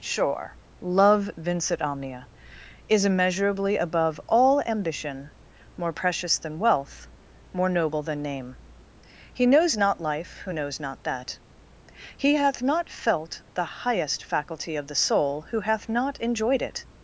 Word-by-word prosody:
Sure, -, -, -2 dB, 0.2 s
love 200 Hz, +3 st, +5 dB
vincit 175 Hz, 0 st, -1 dB
omnia; 135 Hz, -4 st, -5 dB, 0.6 s
is 210 Hz, -2 st, +4 dB
immeasurably 195 Hz, +2 st, +2 dB
above 160 Hz, -2 st, 0 dB
all 260 Hz, +5 st, +6 dB
ambition, 150 Hz, -, -4 dB, 0.5 s
more 170 Hz, -1 st, -3 dB
precious 180 Hz, -1 st, +1 dB
than 155 Hz, -1 st, -8 dB
wealth, 160 Hz, -9 st, 0 dB, 0.5 s
more 185 Hz, 0 st, +1 dB
noble 160 Hz, -4 st, 0 dB
than 150 Hz, -1 st, -5 dB
name. 135 Hz, -3 st, -7 dB, 0.7 s
He 250 Hz, -, +1 dB
knows 290 Hz, +1 st, +6 dB
not 200 Hz, -3 st, +2 dB
life 155 Hz, +1 st, -5 dB
who 185 Hz, -, -6 dB
knows 145 Hz, -3 st, -4 dB
not 135 Hz, -2 st, -8 dB
that: 125 Hz, 0 st, -5 dB, 0.8 s
he 285 Hz, +2 st, +3 dB
hath 280 Hz, -4 st, +1 dB
not 315 Hz, +6 st, +1 dB
felt 165 Hz, -8 st, -2 dB
the 175 Hz, -2 st, -4 dB
highest 230 Hz, -, 0 dB
faculty 160 Hz, 0 st, -4 dB
of 145 Hz, -1 st, -6 dB
the 145 Hz, -, -9 dB
soul 145 Hz, +2 st, +2 dB
who 225 Hz, -, -1 dB
hath 220 Hz, +1 st, -2 dB
not 255 Hz, +5 st, -1 dB
enjoyed 235 Hz, +2 st, +1 dB
it. -, -, -6 dB
180 Hz, 140 wpm, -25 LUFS, 150-220 Hz, 0.8 s, all